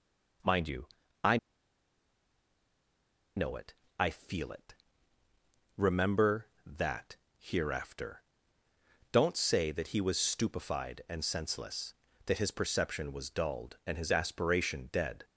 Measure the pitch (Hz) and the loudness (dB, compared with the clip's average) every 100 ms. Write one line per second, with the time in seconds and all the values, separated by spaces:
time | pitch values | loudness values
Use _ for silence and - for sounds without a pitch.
0 | _ _ _ _ - 90 78 64 - _ | _ _ _ _ 2 2 2 -6 -10 _
1 | _ _ 101 120 _ _ _ _ _ _ | _ _ 2 2 _ _ _ _ _ _
2 | _ _ _ _ _ _ _ _ _ _ | _ _ _ _ _ _ _ _ _ _
3 | _ _ _ 101 71 64 - - _ - | _ _ _ -4 -4 -4 -12 -20 _ -2
4 | 90 - - 92 65 - - - _ _ | -2 -2 -6 -6 -6 -10 -16 -20 _ _
5 | _ _ _ _ _ _ _ - 98 90 | _ _ _ _ _ _ _ 2 4 4
6 | 95 98 107 107 - _ - 71 78 58 | 4 4 4 2 -6 _ -18 -4 -2 -2
7 | - - _ _ - 92 73 65 - - | -10 -20 _ _ -2 0 0 -2 -6 -10
8 | 57 53 _ _ _ _ _ _ _ _ | -10 -10 _ _ _ _ _ _ _ _
9 | _ 117 165 170 - 104 78 78 80 110 | _ 6 6 2 2 2 2 -2 -2 0
10 | 92 87 - - 113 - - 73 64 65 | 2 2 0 0 -2 -2 -4 -4 -4 -10
11 | - 85 - 85 78 - - - - _ | -8 -6 -4 -4 -4 -6 -6 -8 -10 _
12 | _ _ - 95 104 - 98 - 82 - | _ _ -2 0 0 0 -2 0 0 -2
13 | 73 71 67 - 78 64 60 - - 80 | -6 -6 -6 -2 -2 -2 -10 -12 -8 -6
14 | 82 87 80 - 85 90 - 73 64 90 | 0 0 0 -2 2 2 2 -6 -4 -2
15 | 73 - - | -2 -6 -18